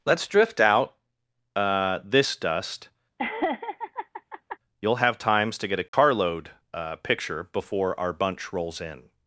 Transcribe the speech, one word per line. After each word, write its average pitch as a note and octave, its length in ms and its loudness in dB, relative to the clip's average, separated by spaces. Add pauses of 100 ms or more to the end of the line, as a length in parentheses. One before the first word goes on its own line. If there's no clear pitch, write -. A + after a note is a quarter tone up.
Let's D#3+ 220 2
drift A3 320 4
out G#2+ 360 6 (600)
uh G2 480 0
this B2+ 320 2
dust; - 540 -4 (1900)
you'll A2 160 0
have A#2+ 220 2
times G#2+ 400 0
to G#2+ 80 -4
get F#2+ 120 -2
a F2 60 -4
carload G2 640 2 (220)
uh D#2+ 240 -8
picture F2 560 -6
before F#2+ 460 -4
our F2+ 140 -4
bunch F#2+ 400 -4
rolls E2+ 280 -6
in." D2+ 280 -12 (180)